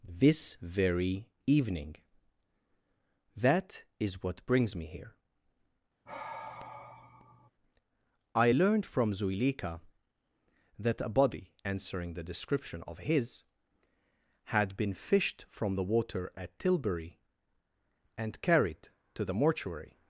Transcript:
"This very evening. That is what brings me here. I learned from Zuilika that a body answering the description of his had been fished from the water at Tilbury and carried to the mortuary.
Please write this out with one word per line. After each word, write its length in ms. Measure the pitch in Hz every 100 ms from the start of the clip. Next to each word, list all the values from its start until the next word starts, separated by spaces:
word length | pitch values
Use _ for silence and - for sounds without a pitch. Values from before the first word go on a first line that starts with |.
"This 540 | - 87 135 160 - -
very 680 | 85 92 92 87 92 98 - _
evening. 500 | - 147 117 85 71 76 _ _ _ _ _ _ _ _ _ _ _ _ _ -
That 460 | 123 175 - - - _
is 240 | 107 92
what 220 | 92 87
brings 300 | - 127 113
me 120 | 87 80
here. 280 | 85 - _ _ _ _ _ _ _ _ _ - - - - - - - - - - - - 120 - - _ _ _ _ _ _ _ _
I 180 | 113 120
learned 360 | 127 190 220 -
from 280 | - 110
Zuilika 680 | 98 98 95 135 135 90 82 - _ _ _ _ _ _ _ _ -
that 220 | 110 113
a 80 | -
body 460 | 104 135 - 92 _
answering 500 | 98 98 - 92 87
the 100 | 85
description 580 | 82 85 - 139 - 85 82
of 120 | 85
his 440 | 90 156 117 - _ _ _ _ _ _ _ _ _ _ -
had 300 | 107 104 98
been 180 | 104
fished 520 | 95 - 196 - - -
from 280 | - 107
the 80 | 95
water 500 | 92 113 113 95 90
at 240 | - 92 _
Tilbury 600 | 185 180 113 85 82 _ _ _ _ _ _ _ _ _ _ -
and 240 | 113 -
carried 480 | - 165 95 76 - _ _
to 100 | -
the 100 | 92
mortuary. 640 | 95 151 156 - 80 - _